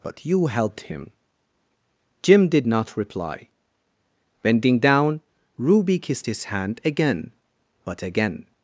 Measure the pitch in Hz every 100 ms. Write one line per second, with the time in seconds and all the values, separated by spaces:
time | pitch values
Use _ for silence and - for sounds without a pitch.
0 | - - 147 185 160 117 110 - - 76
1 | 67 _ _ _ _ _ _ _ _ _
2 | _ _ - 202 180 151 117 113 107 -
3 | 104 95 82 - - _ _ _ _ _
4 | _ _ _ _ 113 113 127 123 139 139
5 | 151 151 _ _ _ - 127 214 185 180
6 | - 135 - 107 - 101 95 113 - 147
7 | 156 90 - _ _ _ _ _ - 87
8 | 95 87 107 82 - _